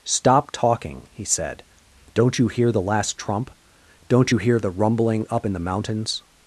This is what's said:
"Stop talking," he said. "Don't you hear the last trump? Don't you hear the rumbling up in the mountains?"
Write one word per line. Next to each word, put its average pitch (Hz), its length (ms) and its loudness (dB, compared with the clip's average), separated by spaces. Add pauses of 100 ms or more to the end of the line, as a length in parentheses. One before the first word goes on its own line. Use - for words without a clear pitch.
"Stop - 480 2
talking," 113 600 -2
he - 120 -14
said. - 400 -4 (500)
"Don't 123 260 2
you 123 80 4
hear 120 240 2
the 107 100 0
last 101 360 -2
trump? 107 340 -6 (560)
Don't 127 260 4
you 120 60 2
hear 117 220 2
the 110 120 -2
rumbling 110 580 0
up 117 180 -4
in 101 80 -2
the 90 60 -6
mountains?" 107 640 -6 (220)